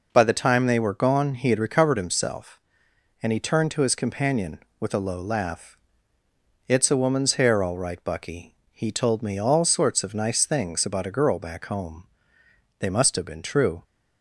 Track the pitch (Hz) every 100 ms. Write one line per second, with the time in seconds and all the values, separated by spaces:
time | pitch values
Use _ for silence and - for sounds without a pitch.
0 | _ 123 110 110 135 123 127 117 110 95
1 | 131 139 143 123 127 110 110 - 160 113
2 | 87 - - - - - _ _ _ _
3 | _ _ 113 110 - 160 160 156 131 -
4 | 123 - 139 131 87 - _ _ - 107
5 | 95 90 92 110 90 80 - _ _ _
6 | _ _ _ _ _ _ - 127 - 135
7 | 131 135 135 - 127 107 90 90 90 90
8 | - 82 - 85 85 _ _ _ 113 -
9 | 120 110 110 98 110 156 170 - 143 -
10 | 95 107 110 - - 151 90 80 104 95
11 | 95 113 147 87 82 85 - 101 87 80
12 | - _ _ _ _ _ _ _ 98 98
13 | 127 - 78 76 - 147 113 82 _ _
14 | _ _